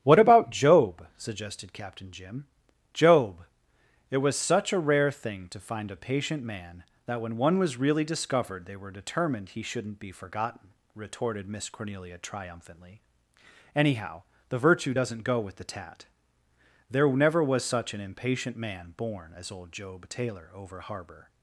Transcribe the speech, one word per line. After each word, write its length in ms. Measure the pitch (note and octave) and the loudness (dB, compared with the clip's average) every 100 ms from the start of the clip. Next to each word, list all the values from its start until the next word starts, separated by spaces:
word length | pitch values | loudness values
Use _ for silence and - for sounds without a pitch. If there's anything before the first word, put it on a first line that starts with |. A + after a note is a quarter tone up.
"What 140 | C3 E3+ | 8 8
about 320 | A3 A#3 - | 10 8 6
Job?" 580 | G#2 C#3+ F3 G#2+ E2+ E2 | 2 8 8 6 -4 -20
suggested 580 | _ - G#2 G#2 - G2 | _ -10 -8 -10 -12 -16
Captain 380 | - G2 - F#2+ | -14 -14 -14 -18
Jim. 360 | F#2 F#2 B2 D3 _ _ _ _ | -16 -12 -12 -14 _ _ _ _
"Job! 540 | - D#3+ E3 G#2+ F2 - _ _ _ _ _ _ | 4 8 8 4 -8 -20 _ _ _ _ _ _
It 80 | C3+ | 0
was 180 | C#3+ | 0
such 380 | - - F3 - | 0 2 2 2
a 60 | G3 | 0
rare 320 | D3 C#3+ C#3+ | 2 4 2
thing 360 | - A2+ G2 F2+ | -2 -10 -10 -12
to 100 | G2+ | -16
find 320 | - A2+ G#2 | -10 -8 -8
a 40 | |
patient 460 | F#2+ - C#3 C3+ D#3 | -10 -4 -4 -2 -6
man 440 | A#2+ G2+ F2 F2 - _ | -6 -10 -12 -18 -20 _
that 160 | - A#2+ | -8 -6
when 160 | A2+ A#2 | -4 2
one 220 | C#3 F#3+ | 2 4
was 180 | F3+ A#2+ | 0 0
really 260 | C#3 D3+ | 0 2
discovered 640 | D#3 D#3+ - C3 A2+ F#2+ | 0 -4 0 0 0 -8
they 100 | F2+ | -12
were 140 | G2+ G2 | -14 -14
determined 600 | F#2+ - - E3+ A#2 F#2+ | -12 -6 -2 0 -2 -6
he 120 | A2+ | -10
shouldn't 380 | G#2 B2 G#2+ G2+ | -6 -6 -6 -10
be 120 | G2+ | -14
forgotten," 580 | - F#2+ G#2 A#2 - _ _ _ | -14 -10 -4 -4 -6 _ _ _
retorted 520 | G#2+ G#2 - A#2+ G#2 F#2+ | -16 -16 -6 -4 -4 -8
Miss 220 | G#2 - | -10 -12
Cornelia 480 | - G#2 G2 F2+ F2 | -10 -10 -10 -14 -14
triumphantly. 840 | - G#2 F2+ E2+ E2+ E2+ F2 G#2+ _ _ _ _ - - _ | -12 -12 -12 -16 -20 -20 -20 -20 _ _ _ _ -20 -20 _
"Anyhow, 480 | D3 D3 A#2+ F2+ E2 _ _ _ | 2 2 2 -6 -14 _ _ _
the 80 | B2+ | 2
virtue 380 | D3 F3 C#3+ | 4 4 2
doesn't 300 | B2+ B2 A2+ | -2 -2 -4
go 180 | A2 B2 | -2 -2
with 160 | G2+ - | -2 -10
the 80 | |
tat. 400 | F2+ G#2 E2+ D#2+ - _ _ _ _ _ _ _ _ | -14 -12 -14 -18 -20 _ _ _ _ _ _ _ _
There 220 | C3 D3 | 2 2
never 320 | C3 D3+ E3+ | 6 4 4
was 220 | C#3+ C3 | 2 0
such 280 | - A#2+ - | 0 -4 -4
an 60 | G#2 | -10
impatient 560 | G2 F#2 B2 B2+ C3 | -10 -6 -2 -2 -4
man 380 | A2+ A2 F#2 F2 | -8 -8 -10 -14
born 380 | E2 A#2 G2 D#2+ | -8 -8 -8 -12
as 180 | E2+ F2+ | -16 -14
old 220 | F#2+ F2 | -14 -14
Job 360 | - G2 F#2 F#2 | -14 -14 -14 -14
Taylor 400 | - B2 F#2+ D#2+ | -6 -6 -6 -16
over 240 | F#2 F#2+ F#2 | -16 -14 -14
harbor." 500 | - G2+ E2+ D#2 - _ | -12 -12 -12 -20 -20 _